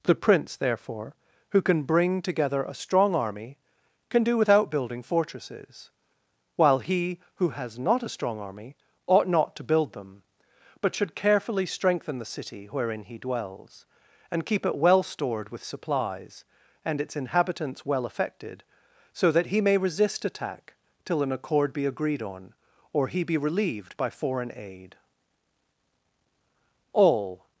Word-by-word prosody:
The -, -, +5 dB
prince, -, -, +3 dB
therefore, -, -, -4 dB, 0.4 s
who 200 Hz, -, +5 dB
can 175 Hz, -5 st, +2 dB
bring 175 Hz, +5 st, +2 dB
together 145 Hz, -6 st, 0 dB
a -, -, -8 dB
strong 190 Hz, +1 st, +3 dB
army 115 Hz, -2 st, -3 dB, 0.5 s
can 240 Hz, -2 st, +4 dB
do 235 Hz, +1 st, +2 dB
without 210 Hz, -6 st, +6 dB
building 125 Hz, -5 st, -3 dB
fortresses, 165 Hz, +4 st, -5 dB, 0.7 s
while 145 Hz, -5 st, +6 dB
he 180 Hz, +2 st, -2 dB, 0.2 s
who 180 Hz, -2 st, +1 dB
has 125 Hz, -6 st, -8 dB
not 230 Hz, -, +2 dB
a 230 Hz, -, -5 dB
strong 110 Hz, -2 st, -5 dB
army 105 Hz, +6 st, -12 dB, 0.3 s
ought 185 Hz, +2 st, +6 dB
not 165 Hz, -4 st, +2 dB
to -, -, -10 dB
build 155 Hz, -1 st, +2 dB
them, 100 Hz, 0 st, -15 dB, 0.6 s
but -, -, +1 dB
should 200 Hz, -6 st, -2 dB
carefully 205 Hz, -1 st, +2 dB
strengthen 175 Hz, -5 st, -1 dB
the 115 Hz, -, -8 dB
city 100 Hz, -1 st, -10 dB
wherein 115 Hz, -5 st, -3 dB
he 115 Hz, +1 st, -13 dB
dwells, 115 Hz, -7 st, -7 dB, 0.5 s
and 165 Hz, -1 st, -2 dB
keep 210 Hz, -3 st, -1 dB
it -, -, +1 dB
well 180 Hz, +5 st, +6 dB
stored 110 Hz, -9 st, -5 dB
with -, -, -11 dB
supplies, -, -, -5 dB, 0.4 s
and 155 Hz, -2 st, -2 dB
its 145 Hz, -, -5 dB
inhabitants 155 Hz, +1 st, -1 dB
well 135 Hz, -3 st, 0 dB
affected, 120 Hz, -, -6 dB, 0.5 s
so 175 Hz, -, +4 dB
that 170 Hz, +2 st, +3 dB
he 210 Hz, +3 st, +1 dB
may 200 Hz, -1 st, +5 dB
resist 190 Hz, +3 st, 0 dB
attack -, -, -7 dB, 0.3 s
till 165 Hz, -5 st, 0 dB
an 135 Hz, -2 st, 0 dB
accord 145 Hz, +1 st, 0 dB
be 145 Hz, -2 st, -2 dB
agreed 150 Hz, +1 st, -2 dB
on, 95 Hz, -1 st, -11 dB, 0.4 s
or 140 Hz, -3 st, +1 dB
he 180 Hz, +6 st, -2 dB
be 165 Hz, -1 st, 0 dB
relieved 150 Hz, -, -2 dB
by -, -, -1 dB
foreign 125 Hz, -2 st, -4 dB
aid. 95 Hz, -3 st, -14 dB, 2.0 s
All 95 Hz, -2 st, +4 dB
150 Hz, 150 wpm, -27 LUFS, 120-180 Hz, 2.0 s, without